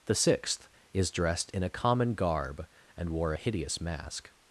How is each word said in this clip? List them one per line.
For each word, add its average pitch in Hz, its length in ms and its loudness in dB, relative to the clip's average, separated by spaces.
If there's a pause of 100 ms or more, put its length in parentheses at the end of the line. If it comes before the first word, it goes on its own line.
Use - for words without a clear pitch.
The 110 100 2
sixth - 540 2 (240)
is 95 180 2
dressed 85 400 0
in 95 120 -2
a 92 60 -2
common 120 460 2
garb, 76 520 -2 (300)
and 87 140 -4
wore 80 220 0
a 78 60 0
hideous 82 460 -4
mask. 82 500 -8 (200)